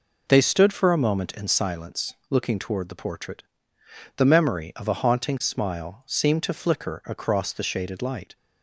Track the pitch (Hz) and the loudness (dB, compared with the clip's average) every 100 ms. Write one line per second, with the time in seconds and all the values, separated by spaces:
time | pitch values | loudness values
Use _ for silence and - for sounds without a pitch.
0 | _ _ - 135 - - 202 - 185 170 | _ _ 4 6 6 4 4 4 2 4
1 | 117 98 92 - 101 - 95 85 82 - | 2 0 -2 -6 -2 0 0 -4 -8 -8
2 | - - _ 135 - 104 - 101 87 90 | -8 -12 _ -2 0 -4 -2 -4 -4 -8
3 | 101 85 - - _ _ _ _ _ - | -8 -8 -10 -12 _ _ _ _ _ -20
4 | - - 131 165 151 87 78 - 104 98 | -20 2 6 6 4 -2 -6 -6 -4 0
5 | 123 123 - 135 - - 101 85 82 104 | 2 2 -2 -4 -4 -2 -4 -4 -8 -12
6 | - - 147 156 - 160 175 151 - 78 | -6 0 2 2 -2 -4 -2 -2 -2 -8
7 | - 110 - 101 92 - - 98 92 95 | -8 -4 0 2 0 -6 -6 -4 -6 -4
8 | 127 120 - - _ _ | -6 -6 -12 -20 _ _